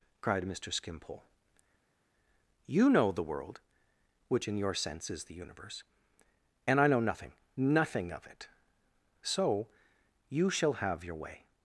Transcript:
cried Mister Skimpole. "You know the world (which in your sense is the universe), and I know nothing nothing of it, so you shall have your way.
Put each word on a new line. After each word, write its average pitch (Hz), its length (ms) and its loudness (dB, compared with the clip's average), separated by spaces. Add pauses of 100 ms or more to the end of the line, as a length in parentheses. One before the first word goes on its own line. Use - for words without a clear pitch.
(200)
cried 95 240 0
Mister 92 260 -8
Skimpole. - 540 -8 (1400)
"You 196 240 4
know 135 200 6
the 85 180 -4
world 76 320 -8 (680)
(which 120 200 0
in 104 100 -2
your 101 160 0
sense 80 360 -6
is 82 160 -8
the - 80 -16
universe), - 500 -14 (840)
and 135 100 4
I 143 100 6
know 131 120 4
nothing 98 320 -2 (240)
nothing 135 560 0
of - 140 -12
it, - 240 -18 (720)
so 120 480 0 (580)
you 170 220 2
shall 143 340 0
have 87 220 -2
your 85 100 -8
way. 73 300 -14 (180)